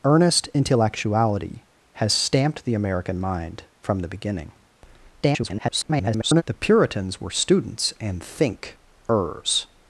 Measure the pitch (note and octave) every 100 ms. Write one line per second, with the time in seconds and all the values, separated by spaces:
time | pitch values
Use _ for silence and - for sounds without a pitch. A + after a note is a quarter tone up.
0 | C#3 D#3 F3 - - D3 C3 B2+ A2 -
1 | G#2+ G#2+ A2+ G2+ - A#2+ _ _ _ -
2 | A2 - - C#3 C#3+ D3+ - A2 G2+ F#2
3 | F2+ F2+ F#2+ F2+ E2 - - _ - F#2+
4 | F2 G2 G#2 F#2+ D2+ _ _ _ - -
5 | - _ D3 C#3+ A#2+ F3+ - - - -
6 | G2 A2 - E3 - G#2+ - A3 D3+ G#2
7 | F#2+ - F#2+ - - F#3 - A2+ - -
8 | G#2+ F2 - - C#3 F#2 - - _ _
9 | - A2 E2 - - - - _